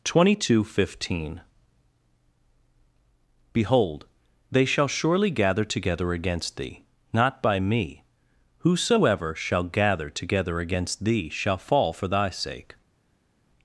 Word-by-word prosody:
Twenty 200 +5 +4
two 115 -3 +4
fifteen 90 -5 -4 2.1
Behold, 110 - +1 0.4
they 130 0 +4
shall 140 +2 +3
surely 180 +9 +2
gather 110 - +1
together 95 -5 -2
against 85 -1 -4
thee, - - -10 0.3
not 130 +4 +2
by 100 - +3
me; 100 -4 -2 0.6
whosoever 170 - +2
shall 90 +1 -1
gather 90 -3 0
together 90 +1 -2
against 90 +2 -4
thee 110 -7 0
shall - - -1
fall 80 - +1
for 95 +4 -6
thy 100 +1 +1
sake. - - -8
100 Hz, 110 wpm, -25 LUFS, 90-120 Hz, 2.1 s, Twenty